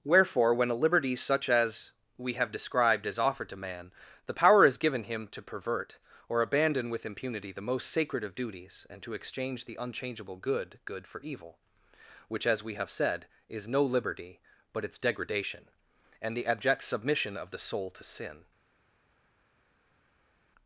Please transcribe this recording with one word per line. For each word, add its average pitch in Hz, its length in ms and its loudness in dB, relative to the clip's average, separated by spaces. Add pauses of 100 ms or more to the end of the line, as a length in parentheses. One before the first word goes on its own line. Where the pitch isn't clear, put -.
Wherefore, 139 500 6
when 120 180 2
a 117 40 2
liberty 139 400 2
such 139 340 -2
as 117 420 2 (260)
We 123 160 -6
have 117 180 -2
described 110 540 2
is 101 120 -4
offered 120 320 0
to 98 60 -10
man, 92 380 -10 (340)
the 127 60 -6
power 190 320 10
is 131 120 4
given 131 280 0
him 110 240 -6
to - 120 -10
pervert 104 560 -6 (320)
or 117 120 2
abandon 135 480 2
with 117 160 -4
impunity 104 460 -6
the 98 100 -8
most 123 280 -2
sacred 147 340 0
of 104 120 -8
duties, 92 540 -8
and 95 120 -14
to 117 120 -8
exchange 131 520 -6
the 110 120 -12
unchangeable 113 580 -8
good 95 500 -4
good 95 220 -8
for - 140 -12
evil; 95 380 -12 (680)
which, 113 200 -2
as 107 160 2
We 110 100 -6
have 101 160 -6
said, 90 380 -2 (200)
is 104 200 -8
no 135 160 4
liberty, 104 560 -2 (340)
but 110 100 -2
its - 140 -8
degradation, 104 720 -4 (500)
and 113 160 -4
the 117 120 -2
abject 117 360 2
submission 117 540 -2
of 87 140 -8
the - 80 -10
soul 98 320 -4
to - 120 -16
sin. 78 420 -12 (2250)